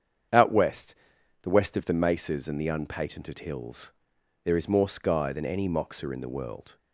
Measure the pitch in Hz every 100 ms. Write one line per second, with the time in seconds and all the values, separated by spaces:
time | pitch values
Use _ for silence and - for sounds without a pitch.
0 | _ _ _ 117 117 107 82 - - -
1 | _ _ _ _ 92 101 98 - - 85
2 | 87 85 - 76 78 73 78 78 73 -
3 | 76 - 80 73 80 69 58 60 - _
4 | _ _ _ _ 87 85 82 101 98 -
5 | 98 80 71 69 71 95 95 82 - -
6 | 73 64 64 67 60 50 - - _